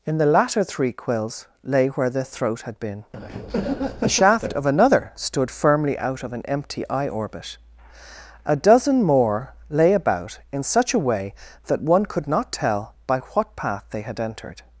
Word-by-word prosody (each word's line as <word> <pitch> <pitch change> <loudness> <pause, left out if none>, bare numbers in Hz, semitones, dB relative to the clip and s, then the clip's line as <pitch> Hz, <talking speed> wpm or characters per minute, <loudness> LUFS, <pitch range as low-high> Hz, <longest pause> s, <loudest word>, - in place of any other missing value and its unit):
In 155 0 -1
the 155 - +3
latter 205 +8 +4
three 135 -8 -2
quills 115 0 -5 0.2
lay 130 0 +2
where 135 -2 -1
the 130 +1 -3
throat 115 -2 -4
had 115 -3 -12
been; 105 -1 -9 0.9
the 225 - +1
shaft 205 +4 +5
of 145 - -4
another 220 - +4
stood 130 -5 -2
firmly 150 -2 +2
out 130 0 -4
of 125 -1 -8
an 120 - -7
empty 140 0 -5
eye 140 +1 -2
orbit; 110 - -8 0.8
a 150 - +1
dozen 240 - +6
more 130 - +2 0.2
lay 160 +5 +5
about 200 -6 -1
in 140 0 -4
such 240 - +2
a - - +4
way 105 - -2 0.3
that - - -1
one 180 +7 +4
could 175 -5 -5
not 230 - -1
tell 105 +1 -3
by 130 0 0 0.2
what 215 0 -1
path 100 0 -5
they 110 - -6
had 110 - -10
entered. 110 -1 -8
140 Hz, 175 wpm, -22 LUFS, 120-180 Hz, 0.9 s, dozen